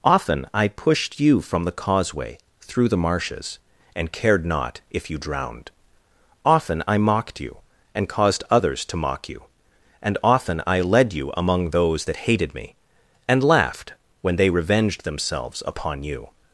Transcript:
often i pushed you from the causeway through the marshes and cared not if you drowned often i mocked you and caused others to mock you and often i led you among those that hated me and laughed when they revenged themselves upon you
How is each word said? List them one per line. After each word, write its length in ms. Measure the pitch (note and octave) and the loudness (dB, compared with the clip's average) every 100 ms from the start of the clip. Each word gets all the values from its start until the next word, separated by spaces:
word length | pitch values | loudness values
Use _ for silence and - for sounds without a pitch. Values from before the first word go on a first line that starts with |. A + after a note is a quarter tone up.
often 440 | C3+ F#3 - D2 C2 | 4 2 2 -4 -2
i 160 | G#2 G#2 | -2 -2
pushed 520 | - - D#3 - - | 0 0 0 -2 2
you 240 | D3 B2 | 4 4
from 220 | - F2 | 2 -2
the 60 | E2+ | -2
causeway 680 | - - F#2+ F2+ D2 A1+ A1+ _ _ | -4 0 0 0 -6 -10 -12 _ _
through 300 | - - A#2+ | -6 0 2
the 80 | G2 | 2
marshes 600 | E2 F2 - - - - _ _ _ | 0 -2 -4 -10 -12 -16 _ _ _
and 180 | F2 E2 | -6 -6
cared 360 | - A2+ G2 E2 | -2 2 2 2
not 340 | D#2 B1 - _ | -4 -4 -10 _
if 220 | F2+ - | -8 -6
you 80 | D2+ | -8
drowned 500 | D2+ C#2 C2 A1+ - _ _ _ _ _ _ _ | -6 -6 -8 -12 -20 _ _ _ _ _ _ _
often 400 | C#3+ D#3+ - D#2+ F2 | 2 2 2 -4 0
i 100 | G#2 | 2
mocked 420 | G#2 G#2+ - - | 2 0 -2 -12
you 180 | B1+ - _ _ _ | -14 -14 _ _ _
and 160 | G#2 G2 | -6 -4
caused 340 | - G2+ - - | 0 0 0 2
others 340 | A#2 F2+ C2 | 2 2 -4
to 120 | - F2 | -6 -4
mock 320 | C#2 C2+ - | -4 -6 -10
you 140 | - - _ _ _ _ _ | -16 -18 _ _ _ _ _
and 160 | G#2 G2 | -4 0
often 400 | A2 B2+ - D#2+ | 4 2 2 -4
i 160 | - F#2 | 0 0
led 320 | F2+ A#2 B2 | 4 4 4
you 180 | D2+ C2+ - | 0 -6 -2
among 320 | F2+ F2+ F2 | 2 2 2
those 360 | F2 E2+ D#2+ | 2 2 0
that 240 | - D#2 - | -4 -4 0
hated 280 | A2 D#2 - | 0 0 -6
me 200 | - _ _ _ _ _ - | -16 _ _ _ _ _ 0
and 160 | C3 | 2
laughed 480 | C#3 D#3+ D2 - - - _ _ | 4 4 2 -6 -18 -20 _ _
when 160 | F#2 F2 | -2 4
they 120 | F#2+ | 4
revenged 540 | F2 E2 G#2 A2 - | 2 2 2 2 -2
themselves 580 | - D2+ - C2+ A#1+ - - | -8 -6 -6 -6 -8 -8 -10
upon 380 | - D#2+ C#2+ D2 | -6 -6 -6 -8
you 240 | C2 - _ _ | -8 -12 _ _